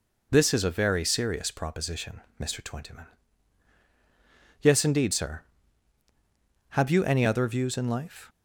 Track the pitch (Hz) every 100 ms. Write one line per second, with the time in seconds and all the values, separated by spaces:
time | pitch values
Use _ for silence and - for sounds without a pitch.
0 | _ _ _ 139 151 117 92 85 104 92
1 | 82 - 117 82 - - 80 78 78 82
2 | - - - _ - - - 76 73 -
3 | - _ _ _ _ _ _ _ _ _
4 | _ _ _ _ _ _ 147 139 151 147
5 | 117 - 71 80 _ _ _ _ _ _
6 | _ _ _ _ _ _ _ - 135 180
7 | - 135 120 110 123 123 127 127 123 117
8 | 160 - - _